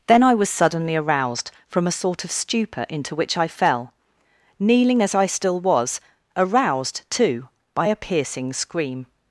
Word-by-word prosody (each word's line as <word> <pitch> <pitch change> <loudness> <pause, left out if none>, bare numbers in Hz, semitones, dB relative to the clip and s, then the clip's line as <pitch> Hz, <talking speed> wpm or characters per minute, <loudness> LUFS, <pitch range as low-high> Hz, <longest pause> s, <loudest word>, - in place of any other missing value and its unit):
Then 235 +2 +8
I 255 -1 +7
was 205 -4 +2
suddenly 165 -1 +1
aroused 140 -7 -1 0.2
from 180 -1 0
a 175 -1 0
sort 180 -2 -3
of 180 - -10
stupor 225 -3 -2
into 155 -1 -7
which 165 +2 -1
I 165 -1 +2
fell, 125 -6 0 0.7
kneeling 245 +3 +4
as 200 -2 +1
I 195 0 +4
still 180 0 -1
was, 155 -10 +1 0.3
aroused, 185 - +1
too, 130 - 0 0.3
by - - +1
a 215 - +2
piercing 135 - -4
scream. 130 -4 -4
175 Hz, 160 wpm, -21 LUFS, 135-200 Hz, 0.7 s, Then